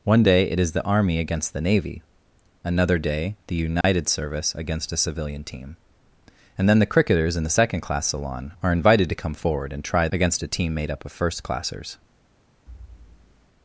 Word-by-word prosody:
One 110 +2 +5
day 95 -2 +5
it 85 - -2
is 90 -3 +1
the - - -2
army 100 -5 +1
against 80 -1 -3
the 70 - -5
navy; 100 +4 0 0.6
another 90 +1 +2
day 80 +6 -4
the 90 - -6
united 85 +1 +1
service 75 0 -1
against 80 0 -5
a 85 - -6
civilian 75 -2 -2
team, 70 +3 -14 0.8
and 95 - +2
then 105 +1 +7
the 105 - +4
cricketers 85 - +2
in 80 - -2
the 80 - -3
second 110 -2 +3
class 70 0 -3
salon 70 0 -5
are 90 -2 +2
invited 95 +1 +5
to - - -3
come 80 -2 -7
forward 75 -4 -3
and 75 - -9
try 85 +1 +1
against 90 +1 +1
a - - -6
team 80 -3 -2
made 75 -1 -4
up 70 - -7
of - - -13
first - - -3
classers. - - -6
85 Hz, 185 wpm, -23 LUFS, 75-90 Hz, 0.8 s, then